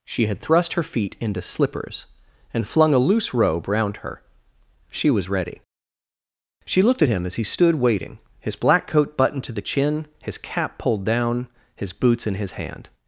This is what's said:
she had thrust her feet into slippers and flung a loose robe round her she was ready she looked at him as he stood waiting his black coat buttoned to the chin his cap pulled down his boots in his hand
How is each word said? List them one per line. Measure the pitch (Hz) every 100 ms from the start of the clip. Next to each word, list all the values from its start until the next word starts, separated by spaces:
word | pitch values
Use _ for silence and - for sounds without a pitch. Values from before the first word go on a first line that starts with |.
she | - - 107
had | 107
thrust | - 160 170
her | -
feet | 156 120 101 -
into | 110 92
slippers | - - 143 - - - - - _ _ _
and | 117 101
flung | 156 156
a | 135
loose | 131 220 -
robe | 123 95 82 82
round | 104 104 104
her | - - _ _ _ _ _ _ _
she | - 151
was | 110 90
ready | 95 87 - _ _ _ _ _ _ _ _ _ _
she | - 185
looked | 208 254
at | 139
him | 95
as | 90
he | -
stood | 107 - 170
waiting | 160 123 104 - - _ _
his | -
black | - 127 170 -
coat | 151 143 -
buttoned | 131 139
to | -
the | 110
chin | - - 143 151 151 _
his | - -
cap | - - 156 -
pulled | 131 107
down | 98 117 117 120 123 _ _
his | - 98
boots | - 123 117 110
in |
his | 98 101
hand | - 78 - - _